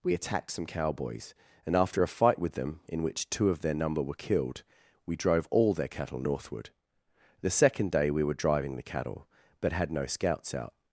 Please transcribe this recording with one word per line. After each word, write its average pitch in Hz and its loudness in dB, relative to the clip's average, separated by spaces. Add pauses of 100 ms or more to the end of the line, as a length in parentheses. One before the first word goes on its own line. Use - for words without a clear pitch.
We 170 2
attacked - -4
some 85 -6
cowboys, 69 -4 (320)
and 87 2
after 92 4
a 87 6
fight - 4
with 85 -2
them, 73 -4
in 82 -4
which - -4
two 101 2
of 82 -2
their 78 0
number 78 0
were 71 -4
killed, 69 -2 (420)
we 85 -4
drove 82 2
all 110 4
their 71 -2
cattle 67 -6
northward. 69 -4 (680)
The 92 0
second 110 4
day 73 2
we 76 0
were 73 0
driving 71 0
the 62 -10
cattle, 60 -8 (340)
but 85 0
had 82 -2
no 71 -2
scouts - -4
out. 60 -8 (200)